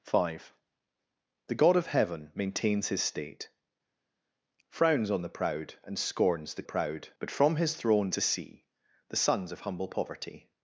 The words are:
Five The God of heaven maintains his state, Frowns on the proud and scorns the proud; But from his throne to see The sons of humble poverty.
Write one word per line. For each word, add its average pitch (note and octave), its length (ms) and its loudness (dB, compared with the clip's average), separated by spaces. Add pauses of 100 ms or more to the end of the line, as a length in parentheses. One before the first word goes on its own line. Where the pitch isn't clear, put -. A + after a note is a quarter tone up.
Five E2+ 480 0 (960)
The A#2+ 80 -2
God E3 200 6
of F3 120 0
heaven F2 460 0
maintains G#2 560 0
his F#2+ 140 0
state, - 460 -8 (1200)
Frowns C#3+ 400 4
on G2 120 2
the E2+ 80 -6
proud D#2 460 -4 (100)
and F#2+ 120 -8
scorns E2 580 0
the - 80 -8
proud; D#2 560 -4
But - 120 -6
from D3+ 260 4
his D#3 180 0
throne G#2 380 2
to G2+ 100 -2
see - 440 -6 (440)
The - 80 -4
sons G2 340 0
of E2+ 100 -10
humble F#2 260 -4
poverty. - 640 -8 (140)